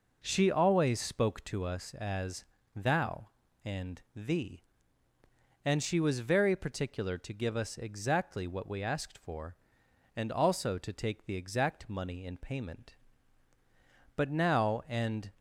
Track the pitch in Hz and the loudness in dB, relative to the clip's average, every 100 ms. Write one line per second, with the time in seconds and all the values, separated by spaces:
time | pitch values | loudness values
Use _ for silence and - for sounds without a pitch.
0 | _ _ - - 190 - 180 185 143 117 | _ _ -4 2 4 6 6 6 6 2
1 | - - 110 - - 104 90 90 - - | -2 2 2 2 -6 -2 -2 -4 -8 -8
2 | 104 95 92 92 - _ _ 107 101 160 | -4 -2 -4 -8 -14 _ _ -4 2 2
3 | 104 - 107 _ _ _ 107 95 90 90 | 0 -6 -12 _ _ _ -6 -4 -4 -8
4 | _ 107 110 170 107 85 _ _ _ _ | _ -10 -2 -2 -2 -12 _ _ _ _
5 | _ _ _ _ _ _ 143 151 - 170 | _ _ _ _ _ _ 0 0 2 2
6 | 156 127 117 185 202 185 143 - 139 - | 2 2 4 4 6 2 -2 -4 -4 -2
7 | 95 90 - 104 117 113 110 - 113 104 | -2 -2 -6 -2 -2 0 -4 -6 -8 -4
8 | 110 165 - 104 90 92 - 101 104 147 | 0 0 0 -6 -4 -4 -4 -4 -2 -4
9 | - - - 78 80 - _ _ _ _ | -6 -12 -10 -8 -10 -14 _ _ _ _
10 | _ - 110 117 165 180 113 92 - 98 | _ -6 -4 2 2 2 -2 -2 -6 -4
11 | 113 104 - 92 92 113 143 - - 98 | -4 -4 -6 -6 -4 0 0 -2 -8 -6
12 | 90 90 92 90 - 135 98 92 - _ | -4 -6 -8 -10 -8 -6 -6 -12 -16 _
13 | - _ _ _ _ _ _ _ _ _ | -20 _ _ _ _ _ _ _ _ _
14 | - - 139 151 170 139 107 110 - 117 | -10 -2 0 2 4 6 4 2 -2 -2
15 | 113 110 101 _ | 0 -2 -6 _